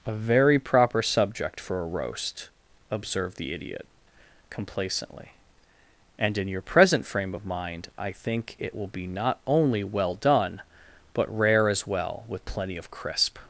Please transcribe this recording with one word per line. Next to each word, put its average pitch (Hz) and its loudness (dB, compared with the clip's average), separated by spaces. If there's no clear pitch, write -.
"A 110 -4
very 120 4
proper 123 4
subject 101 0
for 92 -4
a 85 -4
roast," 76 -6
observed 98 -4
the 76 -6
Idiot, - -10
complacently, - -6
"and 104 0
in 95 -2
your 95 -4
present 180 6
frame 95 -4
of 101 -8
mind 87 -6
I 98 -6
think 113 -6
it - -6
will 101 -6
be 90 -8
not 101 -2
only 135 4
well 95 0
done, 101 2
but 113 0
rare 110 6
as 101 -2
well, 95 -4
with 107 -8
plenty 95 -6
of 85 -12
crisp. - -4